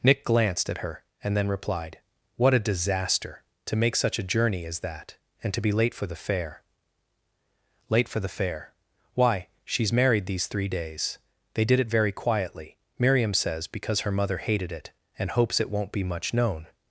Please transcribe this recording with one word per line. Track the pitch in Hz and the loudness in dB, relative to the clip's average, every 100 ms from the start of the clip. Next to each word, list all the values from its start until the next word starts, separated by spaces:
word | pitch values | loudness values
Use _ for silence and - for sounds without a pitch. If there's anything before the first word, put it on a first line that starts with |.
Nick | 127 139 | 4 4
glanced | - 117 110 87 - | 4 2 2 0 -4
at | 98 | -4
her | 85 78 _ _ | -6 -8 _ _
and | 104 104 | 0 0
then | 101 | 0
replied: | 98 - 87 80 - _ _ _ | -2 -2 -4 -4 -12 _ _ _
"What | - 127 | 2 4
a | 127 107 | 4 2
disaster | 90 92 95 92 - 85 - _ _ - | -2 0 0 0 -2 -4 -14 _ _ -4
to | |
make | 110 117 | 0 2
such | - 113 - | 2 -2 -2
a | 92 | -2
journey | 113 117 95 | 2 2 0
as | 82 82 | -6 -6
that | 87 78 - - _ _ | -8 -8 -14 -20 _ _
and | 107 | -4
to | - | -2
be | 104 | 0
late | 104 117 | 2 2
for | - 92 | 0 -8
the | |
fair!" | - - 95 80 - _ _ _ _ _ _ _ _ _ _ _ _ _ | -6 -4 -2 -4 -10 _ _ _ _ _ _ _ _ _ _ _ _ _
"Late | 110 123 | 2 2
for | 110 | -2
the | 95 | -4
fair?" | - 95 78 - _ _ _ _ | -2 -2 -2 -10 _ _ _ _
"Why | - 123 101 - _ | 2 2 2 -4 _
she's | - - 104 | -8 -2 2
married | 117 131 110 | 4 4 2
these | 95 92 - | 0 -4 -2
three | 104 98 | -2 -2
days. | 92 80 78 - - _ _ _ | -2 -6 -6 -8 -8 _ _ _
They | - | -2
did | 110 123 | 4 4
it | 117 | 4
very | 113 107 | 2 2
quietly; | - - 110 92 85 76 _ _ - | 0 0 0 -2 -8 -14 _ _ 0
Miriam | 123 135 110 | 2 4 2
says | 98 92 80 82 | 0 -2 -4 -6
because | - - 107 | -6 -4 -2
her | 104 | 0
mother | 98 98 90 | 0 0 -2
hated | - 107 90 | 0 -2 -2
it | 80 - _ _ - | -8 -12 _ _ -6
and | 101 | -2
hopes | - 120 - | 2 2 0
it | 110 | 0
won't | 104 98 | -2 -2
be | 101 | -2
much | 92 85 - | -2 -4 -2
known! | 117 117 80 80 _ _ | 0 0 -2 -10 _ _